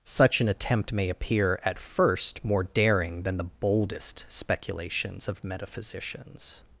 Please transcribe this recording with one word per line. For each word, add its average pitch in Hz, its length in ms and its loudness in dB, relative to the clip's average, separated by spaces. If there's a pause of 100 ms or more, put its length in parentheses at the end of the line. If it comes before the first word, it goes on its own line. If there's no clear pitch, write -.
Such - 380 6
an 117 60 4
attempt 104 440 0
may 98 180 0
appear, 92 540 2
at 92 140 0
first, - 680 0
more 101 200 2
daring 92 580 2
than 92 160 -2
the 87 60 -4
boldest 98 840 -2
speculations 90 1000 -4
of 95 160 -6
metaphysicians. - 1200 -8 (160)